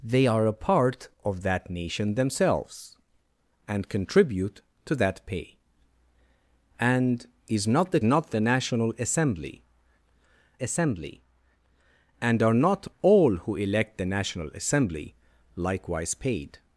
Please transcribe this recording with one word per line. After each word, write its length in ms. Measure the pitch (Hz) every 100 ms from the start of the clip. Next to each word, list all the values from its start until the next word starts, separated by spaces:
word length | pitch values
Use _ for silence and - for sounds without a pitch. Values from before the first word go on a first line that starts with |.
They 220 | 110 127 131
are 200 | 117 110
a 60 |
part 560 | 107 - 185 123 - - _
of 200 | 104 92
that 260 | 95 92 -
nation 460 | 87 85 - 104
themselves, 800 | 107 131 - 185 82 - - - _ _ _ _ _ _ _ -
and 220 | 104 -
contribute 720 | 104 92 196 170 92 98 - _ _
to 100 | -
that 300 | 139 98 92
pay. 320 | - 95 - _ _ _ _ _ _ _ _ _ _ _ _ -
And 460 | 123 127 127 120 - _ -
is 200 | 110 104
not 240 | 135 185
the 80 | 160
not 300 | 113 147 156
the 80 | 113
National 540 | 110 127 - 120 113 -
Assembly 640 | 113 165 156 87 69 - _ _ _ _ _ _ _ _ _ _
Assembly, 600 | 123 - 160 95 71 - _ _ _ _ _ _ _ _ _ _
and 220 | 120 117
are 100 | 113
not 340 | 113 165 196 - _
all 360 | 180 208 147 90
who 180 | -
elect 420 | 98 101 104 110 -
the 80 |
National 440 | 92 98 98 87 78
Assembly, 600 | - - 147 110 78 - _ _ _ _
likewise 580 | - 87 95 - 82 82
paid? 440 | - 135 101 71 - _